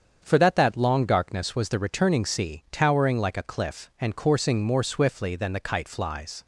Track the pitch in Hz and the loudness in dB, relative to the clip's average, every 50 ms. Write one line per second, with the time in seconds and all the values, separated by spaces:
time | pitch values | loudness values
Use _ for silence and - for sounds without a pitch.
0 | _ _ _ _ _ - - 143 170 180 - - 147 117 - 120 123 123 127 135 | _ _ _ _ _ 2 4 6 6 4 6 4 2 2 2 2 2 2 4 2
1 | 127 - 110 92 90 - - 92 87 - - 123 110 - - 101 98 98 - - | 4 4 2 2 2 0 -4 -6 -6 -4 -4 -4 -2 -2 -2 -2 -2 -4 0 0
2 | 185 190 175 123 101 - - - 98 80 76 73 _ _ - - 156 147 147 143 | 2 2 2 2 0 -2 -2 -4 -4 -6 -6 -14 _ _ -2 0 2 2 4 4
3 | 139 135 127 117 104 95 - 98 - - - - 101 76 - - - _ _ _ | 2 2 2 0 0 -2 -4 -6 -10 -8 -6 -6 -6 -6 -6 -12 -20 _ _ _
4 | 123 113 - - - 151 151 135 - 147 123 107 104 110 123 131 117 - - - | -6 -6 -6 -2 0 0 2 2 2 0 0 0 0 0 0 0 -2 -2 0 0
5 | 143 135 - - 107 90 90 87 101 95 95 98 _ - - 90 - - - - | 0 0 0 -2 -6 -6 -4 -4 -4 -4 -4 -6 _ -4 -4 -4 -6 -6 -8 -6
6 | 95 80 76 73 76 - - - _ | -6 -6 -6 -10 -12 -14 -16 -16 _